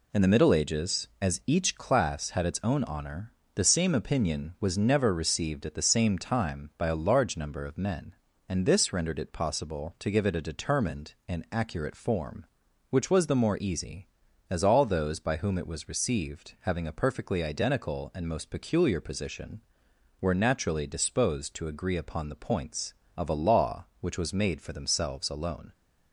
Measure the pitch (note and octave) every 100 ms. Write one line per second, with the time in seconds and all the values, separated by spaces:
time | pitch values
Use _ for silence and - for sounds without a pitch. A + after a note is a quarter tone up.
0 | _ G#2+ F#2+ A2+ D#3+ E2 D2+ D#2 F2 -
1 | - _ F#2+ E2+ - F3 F#3 - - B2+
2 | D#2 C#2+ - F#2 F2 - A2 C#3+ - D2+
3 | C#2+ D#2 A2+ _ _ - F#2+ E3 F#3 C3+
4 | - C#3 F#2 D2+ D2+ - G2+ F2+ A2 C#3+
5 | B2 E2+ D#2+ - D#2+ D2 D#2+ - - A#2
6 | A2+ F#2 - C3 E2 C#2+ D2 - E2 E2
7 | E2+ C3 B2 - D2+ D2 C#2+ D#2 G2 D2
8 | - - _ _ - F#2 F#2 G3 - F#2
9 | E2 D#2+ C#2 - D#2+ - D#2 D2+ D#2 -
10 | A2 G#2 G2+ E2 D#2 D2+ - C#3+ F#2 C#2
11 | D#2 _ - E2+ - A2 A2 E2+ D2+ -
12 | - G#2 C#2+ - - _ _ _ _ C3
13 | - F#3 D#3 C3+ A2 G2 G2 D#2 - F#2+
14 | - _ _ _ _ F2+ G2 B2 B2+ F2
15 | D2+ D#2 E2 D#2 G2 F#2 D#2+ D#2 - -
16 | - A#2 D2 D2 - - - F2 D#2+ -
17 | C3 - - F#2 D#2 D2+ G#2+ C#3 - C#2
18 | C#2 F#2 E2+ D#2 - E2 - D#3+ E3 E2
19 | - C#2+ C#2+ - - G#2+ _ _ _ _
20 | _ _ F#2+ F#2 A2+ C3 - D#2 C#2+ E2
21 | - - A2+ C#2+ D#2 - D#2+ D2 F#2 F2
22 | - E2+ D2+ D2+ - G2+ - - - _
23 | _ - E2+ D#2 E2 A2+ B1+ E2 - _
24 | F2+ - E2 F#2+ G#2 D2 - C#2+ C#2+ -
25 | D#2 C#2 - C#2+ E2+ - - _ _ _
26 | _